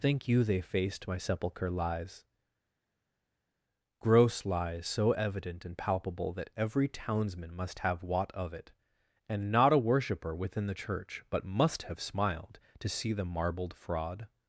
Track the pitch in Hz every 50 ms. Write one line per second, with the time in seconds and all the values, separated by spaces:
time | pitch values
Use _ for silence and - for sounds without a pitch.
0 | - 139 143 135 - - 120 123 117 107 98 92 87 - - 95 92 98 - -
1 | - - 92 90 - - 95 - - 90 - - 92 90 90 90 85 85 85 85
2 | 85 92 - - _ _ _ _ _ _ _ _ _ _ _ _ _ _ _ _
3 | _ _ _ _ _ _ _ _ _ _ _ _ _ _ _ _ _ _ _ _
4 | - 113 113 117 120 117 - - - 98 92 87 87 85 85 85 85 - - -
5 | 107 113 - - 110 104 98 98 90 90 85 90 - 92 87 - - - 95 95
6 | - 98 87 90 90 87 87 92 - - _ - 110 110 - 139 139 139 - -
7 | - - 110 107 110 101 92 87 82 82 85 87 92 92 - - - 92 90 85
8 | 90 87 90 90 95 - - 98 92 82 85 82 - - _ _ _ _ _ _
9 | _ _ _ _ _ - 110 104 101 101 107 117 127 143 156 143 113 113 127 139
10 | 131 - 101 - - 85 80 85 92 90 - 107 104 101 95 - - - 98 87
11 | - - - - - _ - 87 - 95 98 107 147 160 - - - - 87 -
12 | - - - 98 101 98 82 - - - - - _ _ _ - - - - -
13 | - 110 107 101 95 90 87 82 82 87 85 90 90 90 - - - - 87 80
14 | 80 82 90 107 110 - _ _ _